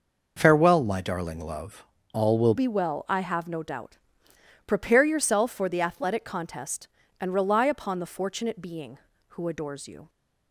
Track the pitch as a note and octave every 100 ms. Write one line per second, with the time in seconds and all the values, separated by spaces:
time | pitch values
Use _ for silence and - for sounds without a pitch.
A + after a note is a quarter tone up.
0 | _ _ _ - D#3+ D3+ F3 E3+ A2+ F#2+
1 | F2+ F2+ E2+ D#2+ D#2+ D2+ D#2+ - - _
2 | _ - A2 A2+ A#2 A2 B3+ G3+ F3 D3
3 | - F#3+ F#3 F3 E3+ E3 D#3+ C3+ - _
4 | _ _ _ _ _ _ - G#3 - A#3
5 | D4+ D#4 - G#3 A#3+ - F#3 F3 E3+ -
6 | F#3 A3 - F#3 E3 C#3+ C#3 - - _
7 | _ _ F#3 F#3+ F#3+ G#3+ C4+ C#4+ G3+ F#3
8 | E3+ - F#3+ - A#3 - F3 E3 C3 C3+
9 | _ _ _ - E3+ D#3+ D3 C#3 - D2+
10 | D#3+ _ _ _ _